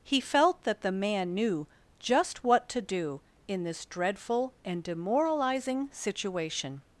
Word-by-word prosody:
He 275 -1 +3
felt 315 +7 +4
that 215 -3 -1
the 190 - 0
man 190 -2 0
knew 185 -7 0 0.3
just 285 +8 +2
what 245 -1 +5
to 245 - -2
do 170 -8 -4 0.3
in 190 -3 -3
this 165 -1 -6
dreadful 235 +8 -1
and 175 -3 -5
demoralizing 260 - 0
situation. 160 -9 -4
205 Hz, 135 wpm, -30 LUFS, 175-260 Hz, 0.3 s, what